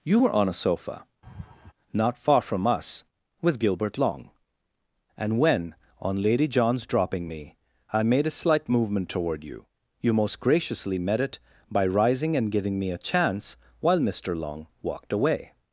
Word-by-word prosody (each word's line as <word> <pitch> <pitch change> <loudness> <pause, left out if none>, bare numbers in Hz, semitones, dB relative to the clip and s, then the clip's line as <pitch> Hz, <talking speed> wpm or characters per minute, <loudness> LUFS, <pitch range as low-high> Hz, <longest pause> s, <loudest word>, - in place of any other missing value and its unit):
You 195 +8 +4
were 245 -1 +5
on 105 -2 +3
a 90 - -2
sofa, - - -2 0.9
not 110 +3 +2
far 135 +4 +4
from 100 -3 -2
us, - - +1 0.4
with 165 -7 +2
Gilbert 105 -1 0
Long; - - -1 0.9
and 110 +2 -1
when, 85 - +2 0.2
on 95 +1 -3
Lady 120 +9 +3
John's 125 -3 +1
dropping 90 -5 -1
me, 75 -2 -12 0.4
I 110 0 +2
made 130 +7 +3
a 155 - +2
slight 155 -3 +2
movement 105 -6 +1
toward 85 -4 -3
you, - - -13 0.3
you 115 - +2
most 105 -1 +1
graciously 125 - +1
met 100 +7 0
it 135 - -3 0.3
by 100 -2 +2
rising 125 +11 +2
and 110 -6 +1
giving 100 -2 -1
me 95 -1 -2
a 90 - -5
chance 170 - 0 0.2
while - - +3
Mister 90 - -1
Long 80 -1 -7
walked - - -7
away." - - 0
105 Hz, 165 wpm, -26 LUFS, 95-125 Hz, 0.9 s, were